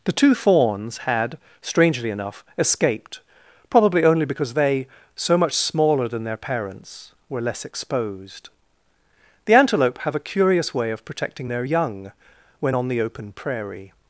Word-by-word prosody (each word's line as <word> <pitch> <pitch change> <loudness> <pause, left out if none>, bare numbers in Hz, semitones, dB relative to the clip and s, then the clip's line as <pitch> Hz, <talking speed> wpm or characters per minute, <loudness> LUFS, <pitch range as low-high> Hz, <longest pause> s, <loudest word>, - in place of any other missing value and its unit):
The - - +1
two 280 -1 +6
fawns 120 - +2
had, 115 +6 -2 0.2
strangely 160 -9 +2
enough, 100 -1 -8
escaped, - - 0 0.5
probably 210 -8 +5
only 160 -1 +5
because 140 -4 -5
they, 140 -3 +1 0.3
so 170 - +2
much 170 -5 +1
smaller 155 -5 +2
than 115 -1 -7
their 110 0 -6
parents, 110 -6 -8 0.2
were - - -5
less - - -5
exposed." 100 -6 -7 1.0
The 220 - +7
antelope 145 - +5
have 150 0 -3
a - - -1
curious 185 +1 +1
way 115 -4 -2
of 110 0 -8
protecting 125 +2 -8
their 120 0 -4
young, 125 -10 -2 0.5
when 135 -1 -1
on 125 0 -1
the 120 -2 -1
open 110 -2 -7
prairie. 100 -8 -8
130 Hz, 150 wpm, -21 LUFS, 110-160 Hz, 1.0 s, The